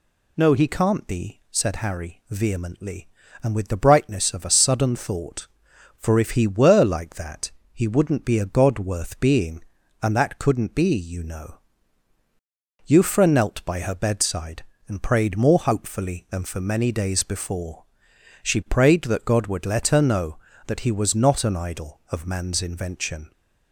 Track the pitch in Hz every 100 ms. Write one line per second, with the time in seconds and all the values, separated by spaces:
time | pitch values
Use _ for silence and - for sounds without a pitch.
0 | _ _ _ - 160 139 151 - 185 208
1 | - 90 98 - _ - 110 - 107 90
2 | 85 - _ 101 110 92 87 90 98 85
3 | - _ _ - 113 107 107 101 135 147
4 | - 95 - 92 87 - - 127 135 123
5 | - 90 82 - - _ _ _ - _
6 | - 113 113 123 110 98 143 208 117 82
7 | 82 - 80 - - - _ - 113 120
8 | 151 135 - 110 101 127 135 110 92 87
9 | 82 - 127 139 82 80 - _ _ _
10 | 110 110 139 - 143 127 107 - 185 117
11 | 85 87 80 80 76 - _ _ _ _
12 | _ _ _ _ _ _ _ _ - 156
13 | 196 - 180 143 104 - - 90 85 92
14 | 107 101 - 85 82 80 - _ - 101
15 | - 117 110 95 127 175 - 110 - -
16 | 92 90 _ 95 90 98 95 110 120 110
17 | 98 95 - 98 - 95 82 - _ _
18 | _ _ _ - - 110 - - 131 170
19 | 123 110 - 117 107 95 98 113 - 151
20 | 143 101 80 - _ _ - 110 123 104
21 | 104 107 135 139 113 90 87 85 76 -
22 | _ 85 85 90 90 87 90 85 92 90
23 | - 80 78 _ _ _ _